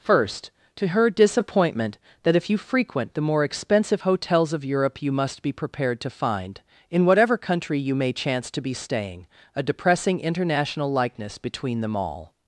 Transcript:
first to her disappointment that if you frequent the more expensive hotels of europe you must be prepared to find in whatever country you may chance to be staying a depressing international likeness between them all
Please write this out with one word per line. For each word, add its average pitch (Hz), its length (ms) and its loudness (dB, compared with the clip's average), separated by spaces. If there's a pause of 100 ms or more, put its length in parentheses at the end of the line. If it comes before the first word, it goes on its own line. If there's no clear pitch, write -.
first 131 480 2 (280)
to 202 100 -2
her 220 240 2
disappointment 175 880 2 (240)
that 170 120 4
if 170 140 2
you 214 80 2
frequent - 560 -2
the 151 140 -2
more 151 160 0
expensive 208 600 0
hotels 170 520 2
of 151 100 -4
europe 135 400 -2
you 139 80 0
must 135 320 -2
be 147 80 -2
prepared 127 480 -4
to 131 120 -6
find 98 500 -4 (280)
in 175 160 2
whatever 214 320 6
country 165 440 -2
you 135 160 0
may 131 160 0
chance 127 380 -4
to 147 100 -6
be 127 120 -6
staying 101 540 -6 (300)
a 143 60 -4
depressing 175 580 0
international 151 720 -2
likeness 123 440 -2
between 120 440 -4
them 107 160 -2
all 80 360 -6 (160)